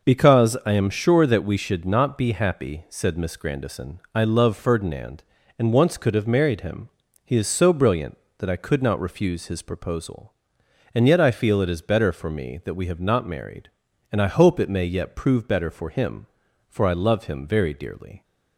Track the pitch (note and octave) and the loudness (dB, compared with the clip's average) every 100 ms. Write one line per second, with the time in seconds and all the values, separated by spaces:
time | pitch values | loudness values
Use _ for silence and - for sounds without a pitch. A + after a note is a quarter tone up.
0 | - B2+ D3 C3 A2+ G#2+ G#2 G#2 G2 - | 2 6 8 8 6 2 0 2 0 0
1 | - E3+ D3+ A2 F2+ G2+ - F#2 F#2 G#2+ | 2 4 4 2 0 -4 -2 -6 0 0
2 | C#3 C#3 A#2+ G#2+ G2+ - C2 D2+ - - | 0 -2 -4 -2 -4 -4 -10 -12 -14 -4
3 | G2 E2 E2 - D#2+ C#2 C#2 - C2 E2+ | -4 -4 -8 -6 -8 -8 -10 -12 -14 -16
4 | _ A2 A2 A2+ A#2+ G2+ B2+ A#2 F#2+ C#2 | _ -2 0 2 2 0 0 0 0 -6
5 | A#1 C2+ _ _ _ - A#2 A#2+ E3+ - | -10 -16 _ _ _ -4 2 4 2 0
6 | A#2+ G#2+ G#2+ B2 D3+ G#2 E2 C#2 A2 _ | -2 -2 0 0 0 -2 -8 -12 -16 _
7 | _ _ _ A#2 G2+ - F3 D#3+ B2+ F2 | _ _ _ -2 0 2 2 4 2 2
8 | C2+ - _ _ F#2+ F2+ - C#3+ B2+ F#2+ | -4 -12 _ _ -6 -6 -2 0 0 -2
9 | F2+ - G2 E2+ - E2+ - E2+ F2+ E2+ | -4 -4 -4 -4 -8 -12 -10 -10 -8 -8
10 | - - - _ _ _ _ _ _ A#2 | -8 -18 -20 _ _ _ _ _ _ 2
11 | B2 F3 D3 - A2+ G2+ F2+ E2 - G#2+ | 4 6 4 2 0 2 0 -4 -2 0
12 | G#2 - E2 D2+ B1+ C#2+ G2 F2 F2+ E2 | 0 -2 -8 -8 -10 -10 -10 -6 -6 -4
13 | F2+ A#2+ - D2+ G1+ - - _ _ _ | -2 -2 -2 -10 -12 -16 -20 _ _ _
14 | _ G#2 G2 - F3 E3+ F#2+ G2 F2+ F2+ | _ -2 -2 4 4 4 -2 -2 -2 -4
15 | D#2 - - B2+ G#2 F#2+ E2 - D#2+ - | -6 -4 0 0 0 -2 -2 -8 -8 -4
16 | G2+ G#1 - _ _ _ _ - G2 F2 | -4 -6 -18 _ _ _ _ -2 0 2
17 | G#2 A2 - C#2+ D2 G#2+ E2+ C2+ C2 G1+ | 0 0 -4 -10 -2 0 0 -4 -12 -14
18 | G1+ - _ _ _ | -18 -20 _ _ _